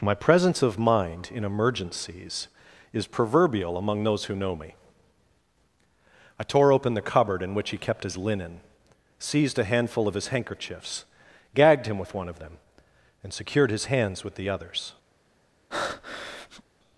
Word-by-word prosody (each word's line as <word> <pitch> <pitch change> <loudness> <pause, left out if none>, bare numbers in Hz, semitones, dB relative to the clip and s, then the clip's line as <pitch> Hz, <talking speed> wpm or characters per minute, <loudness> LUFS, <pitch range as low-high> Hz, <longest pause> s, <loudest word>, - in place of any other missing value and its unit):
My 105 0 +2
presence 170 - +5
of 120 -3 +2
mind 95 -7 +1
in 120 -4 -7
emergencies 105 -2 -3 0.4
is - - -3
proverbial 110 - +2
among 105 +2 -2
those 105 -2 0
who 105 - -5
know 95 -2 -3
me. 80 0 -15 1.7
I - - -4
tore 140 0 +6
open 130 -3 +2
the 105 - -3
cupboard 95 -6 +2
in 95 +2 -6
which 105 0 -2
he - - -5
kept - - -4
his 95 -3 -6
linen, 95 -4 -5 0.6
seized 145 -3 +1
a - - +4
handful 115 0 0
of 100 - -2
his 100 - -3
handkerchiefs, - - -6 0.5
gagged 145 -2 +8
him 110 -3 -4
with 95 - -9
one 95 -3 -6
of 85 - -14
them, 80 0 -17 0.7
and - - -12
secured 140 -2 +2
his 110 0 -2
hands 110 -9 0
with 100 - -11
the 95 +1 -6
others. 95 -2 -5
105 Hz, 150 wpm, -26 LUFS, 95-125 Hz, 1.7 s, gagged